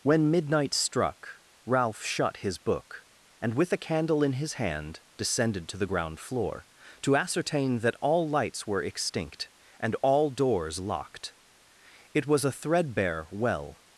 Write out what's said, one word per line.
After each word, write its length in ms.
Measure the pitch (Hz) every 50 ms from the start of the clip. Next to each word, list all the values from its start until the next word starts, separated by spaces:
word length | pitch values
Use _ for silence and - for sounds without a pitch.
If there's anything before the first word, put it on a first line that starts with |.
| _
When 280 | 135 156 160 156 151
midnight 420 | 160 175 160 139 160 151 143 127 -
struck, 540 | - - - - 131 98 76 - - - - - - _ - - _ _
Ralph 380 | 110 127 131 123 113 104 -
shut 360 | - - - - 139 95 -
his 200 | - - 101 87
book, 480 | - - 113 90 69 - - - - - - - _ _ - - -
and 140 | - 117 110
with 180 | 131 180 -
a 60 | 202
candle 460 | - - - 165 160 160 160 160 151 147
in 100 | 139 131
his 200 | 127 151 156 -
hand, 480 | - 120 90 76 76 76 76 82 - - - _
descended 540 | - 110 - - - 117 113 104 95 82 -
to 80 | -
the 80 | 92 101
ground 380 | 87 95 87 85 80 80 -
floor, 480 | - - 131 123 101 80 - - - - - - - - - -
to 160 | - 143 135
ascertain 640 | 143 175 180 - 180 151 - - 143 135 131 123 117
that 180 | 104 117 - -
all 260 | - 139 160 175 165
lights 380 | 151 147 147 120 92 - - -
were 160 | 110 101 95
extinct 680 | - 95 - - - - - - 80 73 - - - - _ - - - -
and 200 | - - 113 98 -
all 300 | - 135 135 147 156 151
doors 480 | 127 123 139 131 113 90 80 80 80 92
locked. 560 | 92 104 95 76 69 - - - - - - - - _ _ _ _ _ _ - - - - - - - _
It 140 | 151 135
was 180 | 139 151 143 123
a 60 | 139
threadbare, 760 | - - - 147 165 175 175 143 104 107 98 90 82 80 78 76
well 500 | 95 101 117 120 98 78 71 71 73 - - - -